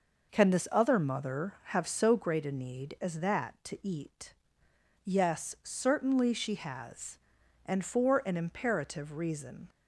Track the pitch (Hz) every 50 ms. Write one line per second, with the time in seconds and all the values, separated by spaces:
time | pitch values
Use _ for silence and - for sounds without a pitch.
0 | _ _ _ _ _ _ - - 208 190 180 175 - - - 202 233 269 262 208
1 | 151 135 131 135 143 131 131 143 165 196 - - _ - - 185 165 - - -
2 | 214 226 240 - - 175 160 160 147 143 143 135 127 127 127 127 135 147 - _
3 | - 180 160 160 160 196 214 160 123 - - _ _ - - - - 196 180 147
4 | - - _ _ - - _ _ _ _ _ _ _ _ _ _ _ _ _ _
5 | _ 196 185 190 185 170 156 - - - - _ _ - - - - 262 285 277
6 | - 262 269 254 247 240 233 - - - 208 - - 156 127 127 120 120 - -
7 | - - - _ _ _ _ _ _ _ _ _ _ - 190 190 180 - - 240
8 | 247 262 269 269 - 196 180 170 170 165 - - - 247 214 170 139 - - 156
9 | 143 151 147 151 170 165 160 143 139 123 - - 180 - _ _ _